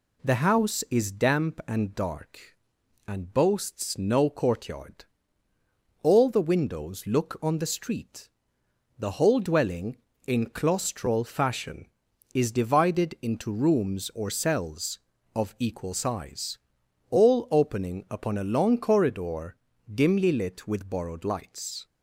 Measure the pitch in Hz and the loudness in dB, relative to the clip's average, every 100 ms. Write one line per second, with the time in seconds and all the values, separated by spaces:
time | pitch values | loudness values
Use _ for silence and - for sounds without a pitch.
0 | _ _ 131 123 170 226 214 - - 120 | _ _ 0 2 4 4 2 -2 -2 0
1 | 101 101 123 147 160 - - 113 104 101 | 0 0 2 2 0 -4 -4 -2 -2 -2
2 | 92 76 - - - _ _ _ _ _ | -4 -6 -14 -20 -20 _ _ _ _ _
3 | - 98 90 127 175 202 - - - - | -10 -8 -2 2 2 2 -4 -10 -8 -4
4 | 98 123 147 - 127 113 - 71 69 - | 2 2 2 2 0 0 -4 -12 -14 -20
5 | - _ _ _ _ _ _ _ _ _ | -20 _ _ _ _ _ _ _ _ _
6 | 151 208 254 220 160 175 123 85 76 98 | 4 6 6 2 2 2 0 -4 -8 -8
7 | 101 127 160 - 156 160 165 - - 170 | 0 0 -2 -4 -2 -2 -4 -6 -4 -6
8 | - - - _ _ _ _ _ _ - | -6 -20 -20 _ _ _ _ _ _ -6
9 | 101 92 170 262 180 160 110 85 101 - | -6 4 4 4 2 2 2 -2 -8 -10
10 | _ _ - 120 113 - 151 190 - - | _ _ -2 0 0 0 0 0 -4 -4
11 | 123 113 120 - 135 - - - - _ | 0 0 -2 -2 -2 -2 -10 -14 -18 _
12 | _ _ _ 127 117 120 113 147 175 175 | _ _ _ -2 0 0 2 4 4 2
13 | 170 - 117 110 - 104 151 143 98 95 | -2 -4 -4 -4 -4 0 2 2 0 -4
14 | - - 101 - 160 147 82 78 - - | -6 -6 -6 -2 -2 -2 -4 -8 -10 -10
15 | _ _ _ 113 104 - 117 - 92 90 | _ _ _ -4 -4 -2 -6 -4 -8 -4
16 | 127 110 69 67 - - _ _ _ _ | -4 -4 -10 -10 -10 -10 _ _ _ _
17 | _ 175 226 254 - 151 147 104 92 90 | _ 6 6 4 2 2 2 -2 -6 -8
18 | - 104 113 104 98 123 202 240 - 214 | -8 -8 -4 -4 0 2 2 2 4 2
19 | 156 98 87 80 85 - _ _ - 104 | 2 -2 -6 -6 -8 -14 _ _ -10 2
20 | 151 196 185 135 92 - - 104 95 95 | 2 4 2 0 -2 -6 -6 -6 -4 -6
21 | 85 82 98 95 - - - - - _ | -6 -6 -4 -6 -8 -14 -12 -12 -16 _